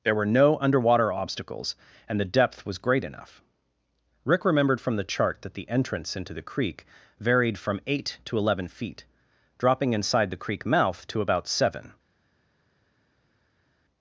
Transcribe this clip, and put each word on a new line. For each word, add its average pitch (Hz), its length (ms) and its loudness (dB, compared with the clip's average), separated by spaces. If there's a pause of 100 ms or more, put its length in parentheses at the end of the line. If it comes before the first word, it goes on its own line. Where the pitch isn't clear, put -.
There 110 120 2
were 104 100 0
no 139 320 4
underwater 120 560 4
obstacles, 95 640 -8 (320)
and 107 120 -2
the 101 60 2
depth 117 400 2
was 101 120 -6
great 127 260 0
enough. - 400 -14 (800)
Rick 165 200 2
remembered 143 360 4
from 120 140 -2
the 101 80 0
chart 95 380 -2
that 95 120 -12
the - 160 -10
entrance 120 460 -2
into 90 180 -8
the 80 80 -8
creek - 440 -6 (340)
varied 117 380 2
from 104 280 -4
eight - 400 -6
to - 120 -4
eleven 101 300 0
feet, - 380 -12 (520)
dropping 127 360 2
inside 104 380 0
the 90 60 -8
creek - 280 -8
mouth 113 420 0
to 110 140 -4
about 92 260 -2
seven. - 460 -4 (2000)